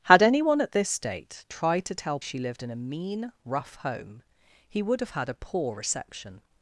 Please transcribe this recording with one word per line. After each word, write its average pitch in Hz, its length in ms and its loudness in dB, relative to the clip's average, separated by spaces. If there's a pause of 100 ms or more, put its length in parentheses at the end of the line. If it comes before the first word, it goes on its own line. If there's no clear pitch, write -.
Had 185 200 10
anyone 294 380 4
at 240 100 -2
this 202 260 -2
date - 500 -10
tried 170 380 0
to 190 100 -8
tell 147 240 -4
She - 180 -10
lived 123 240 -6
in 120 80 -8
a 117 60 -8
mean, 180 560 -8 (120)
rough 127 320 -6
home, 113 460 -8 (460)
he 208 140 -2
would 233 180 0
have 247 120 -4
had 127 160 -4
a 123 60 -6
poor 135 420 -4
reception. - 680 -8 (200)